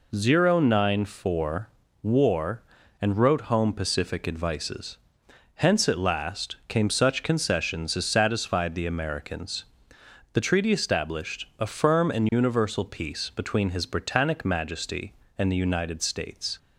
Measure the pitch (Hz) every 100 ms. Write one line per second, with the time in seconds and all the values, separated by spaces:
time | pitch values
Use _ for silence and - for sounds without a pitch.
0 | _ 104 110 160 175 175 135 107 101 101
1 | 101 - 98 85 76 85 110 _ _ _
2 | 104 123 139 85 80 113 _ - _ _
3 | 101 101 123 156 - 113 110 101 95 -
4 | 90 90 - 80 82 78 - - - -
5 | _ _ _ - _ - 160 208 - 90
6 | 92 80 78 98 - - - 117 107 -
7 | 131 - - 165 - 87 - 85 80 90
8 | - 113 107 113 - 92 87 82 85 82
9 | 78 73 - 80 87 - - _ _ -
10 | - - _ - - 185 214 208 - 87
11 | 78 80 78 - - - 107 - 151 165
12 | 170 113 107 117 123 120 104 - 98 -
13 | 78 - - - 101 110 101 90 82 87
14 | - 127 147 156 98 87 80 85 - 85
15 | - - _ - 95 92 90 87 85 80
16 | - - - - - - _